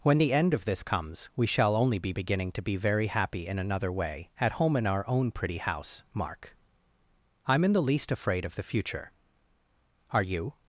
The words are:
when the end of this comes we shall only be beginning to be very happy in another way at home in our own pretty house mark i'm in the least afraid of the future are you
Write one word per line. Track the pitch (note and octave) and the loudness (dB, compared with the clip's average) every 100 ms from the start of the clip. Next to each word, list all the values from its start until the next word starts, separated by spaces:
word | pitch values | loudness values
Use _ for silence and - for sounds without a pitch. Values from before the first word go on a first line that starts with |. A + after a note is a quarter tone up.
when | D3 D3+ | 6 6
the | D3+ | 6
end | C3+ F3 | 4 4
of | C#3+ | 2
this | - F#2+ | 0 -2
comes | - F#2+ D#2 E2 - | 0 -2 -2 -10 -8
we | - | 0
shall | A#2 - G#2+ | 2 4 4
only | G#2+ C3 G#2 | 4 2 2
be | F#2 | -2
beginning | F2+ F#2 G2 F#2 | -4 -2 -2 -2
to | - | -4
be | F#2+ F#2+ | -4 -2
very | G#2 G#2+ G#2+ | 0 0 0
happy | A2+ G2 F#2+ E2+ | -2 -2 -4 -4
in | G2 | -4
another | F#2+ G2 F#2 | -2 -2 -2
way | F#2 E2 D2 - - | -2 -4 -6 -14 -2
at | A#2 | -2
home | - D#3+ C#3 | 0 0 2
in | G#2+ | 0
our | G2 - | 0 0
own | B2+ B2 | 0 0
pretty | - F2 E2+ | -2 -6 -4
house | - D#2 - - _ | -4 -6 -8 -10 _
mark | - D#2+ - - _ _ _ _ _ _ _ _ _ - | -6 -6 -8 -18 _ _ _ _ _ _ _ _ _ 0
i'm | C#3 | 2
in | F#3 | 4
the | G3+ | 4
least | C3 D3 - | 2 0 0
afraid | - - F#2 F2+ | -2 0 -2 -2
of | - | -8
the | |
future | - A2+ - C#2+ - _ _ _ _ _ _ _ _ _ _ | -4 -4 -2 -8 -12 _ _ _ _ _ _ _ _ _ _
are | A2+ | -2
you | F#2+ F2 G2+ - _ | 0 -2 -4 -10 _